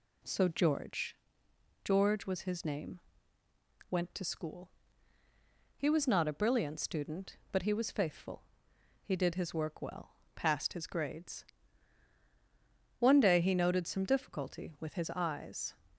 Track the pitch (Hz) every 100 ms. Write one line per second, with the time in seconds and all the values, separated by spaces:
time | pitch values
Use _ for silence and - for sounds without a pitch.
0 | _ _ - - 185 - 165 143 - -
1 | - - _ _ _ _ _ _ - 196
2 | 202 208 - 185 185 180 156 147 - 180
3 | _ _ _ _ _ _ _ _ - 175
4 | 175 - 180 - 160 180 180 _ _ _
5 | _ _ _ _ _ _ _ _ 285 311
6 | 277 190 156 147 214 254 147 151 - 160
7 | 147 160 190 - _ 190 180 208 226 -
8 | 165 - - - - _ _ _ _ _
9 | - 180 180 170 175 165 156 - 131 -
10 | - _ _ - 160 147 - 175 - 170
11 | 143 156 - - - _ _ _ _ _
12 | _ _ _ _ _ _ _ _ _ _
13 | 240 285 214 175 175 180 175 180 175 196
14 | 190 262 - - 143 - 160 156 160 -
15 | 165 - 170 143 139 196 - - -